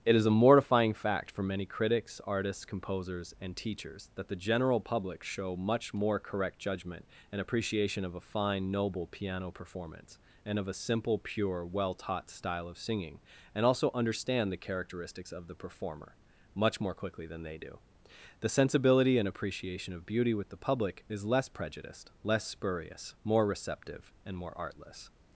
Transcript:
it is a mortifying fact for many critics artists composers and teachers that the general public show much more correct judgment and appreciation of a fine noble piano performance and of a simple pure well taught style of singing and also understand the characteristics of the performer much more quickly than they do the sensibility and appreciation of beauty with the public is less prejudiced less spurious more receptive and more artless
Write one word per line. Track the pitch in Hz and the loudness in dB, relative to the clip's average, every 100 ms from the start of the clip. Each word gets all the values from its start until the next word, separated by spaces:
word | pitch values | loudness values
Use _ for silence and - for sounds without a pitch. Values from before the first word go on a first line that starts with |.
it | - | 6
is | 113 | 6
a | 110 | 8
mortifying | 107 123 143 - 120 113 | 8 10 10 8 4 4
fact | 107 107 92 - | 2 0 0 -2
for | - | -4
many | 98 98 95 | -2 -2 -4
critics | - 110 117 - - | -2 2 2 -2 -12
artists | - 101 98 95 | -4 -2 -2 -6
composers | - 98 - 95 92 90 87 - | -8 -8 -4 -4 -4 -8 -10 -10
and | 95 | -10
teachers | 92 117 101 76 67 - | -6 -6 -8 -10 -14 -14
that | - - | -12 -8
the | |
general | 92 92 117 131 120 | -6 0 2 4 2
public | - 117 92 85 | 0 -2 -2 -8
show | - - 95 | -8 -6 -4
much | 90 95 117 - | -2 0 -2 -2
more | 104 104 104 | 0 0 0
correct | - 101 92 - | -2 -4 -4 -2
judgment | 101 95 87 85 - - - | -4 -4 -6 -12 -14 -20 -10
and | 101 | -6
appreciation | 95 117 104 107 101 - | -2 -2 0 0 0 -2
of | 92 | -4
a | 87 | -6
fine | - 107 101 98 95 | -6 -2 0 0 0
noble | 101 101 90 | 0 0 -2
piano | 82 - 101 92 92 | -8 -6 -6 -4 -6
performance | - 87 - 82 80 - - _ - | -10 -12 -10 -10 -14 -20 -20 _ -14
and | 104 104 | -2 -2
of | 95 | -2
a | |
simple | 92 - 117 113 107 | -6 0 0 2 -2
pure | - - 101 90 | -2 -2 0 0
well | 87 98 95 | -2 0 0
taught | 90 - 90 - | -2 -4 -4 -6
style | - 92 87 85 | -8 -4 -4 -6
of | 87 | -8
singing | - 110 82 73 - - - | -4 -2 -4 -12 -20 -20 -8
and | 107 | 2
also | 120 127 143 | 2 4 2
understand | 123 113 110 - 127 101 | 2 0 0 0 0 0
the | 92 | -2
characteristics | - 92 90 90 85 - 92 | -4 -6 -6 -8 -10 -12 -12
of | 90 85 | -12 -12
the | |
performer | - 87 - 92 76 - - _ - - | -12 -12 -8 -8 -8 -14 -20 _ -20 -10
much | 95 110 - | 2 2 2
more | 101 | -4
quickly | 85 95 - 82 | -4 -8 -8 -10
than | 82 | -8
they | 80 78 | -8 -10
do | 69 - - - - - - - | -12 -14 -20 -20 -20 -20 -20 -6
the | 110 | 0
sensibility | - 135 143 131 131 131 123 | 4 4 6 8 8 6 4
and | 101 | 2
appreciation | - 101 - 92 90 - | -2 -6 -4 -6 -8 -8
of | 87 80 | -10 -2
beauty | 110 120 | 2 2
with | 107 95 | 2 -2
the | 98 | -6
public | - 135 98 - - | -2 0 0 -4 -8
is | 104 | -6
less | 104 127 - | 0 0 0
prejudiced | - 78 - - - - - | -8 -8 -8 -14 -16 -20 -8
less | 101 110 - | 0 0 0
spurious | - 101 87 80 80 - - | -6 -4 -2 -6 -14 -16 -8
more | 107 110 | 2 4
receptive | 107 95 - 73 - - - - | 4 0 -4 -6 -8 -12 -16 -18
and | 95 | -10
more | 92 85 - | -8 -8 -6
artless | 80 73 76 - - _ _ | -8 -8 -18 -18 -20 _ _